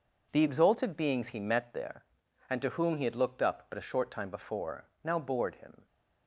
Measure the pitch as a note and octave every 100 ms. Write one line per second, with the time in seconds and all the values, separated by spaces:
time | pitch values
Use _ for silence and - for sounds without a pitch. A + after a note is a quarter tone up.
0 | _ _ _ C#3+ D3+ C3+ F3 A#3 A#3 D#3
1 | D3+ C3 A#2 A2+ G2+ A#2 A#2+ D2+ A1+ -
2 | _ _ _ _ _ C3 C3 - E3+ D#3
3 | B2+ A#2 B2 - A2 - _ G#2 - C3+
4 | B2 - G2 F2+ - G#2+ E2 C#2+ - _
5 | D#3 E3+ C3+ B2+ G2 - - - _ _
6 | _ _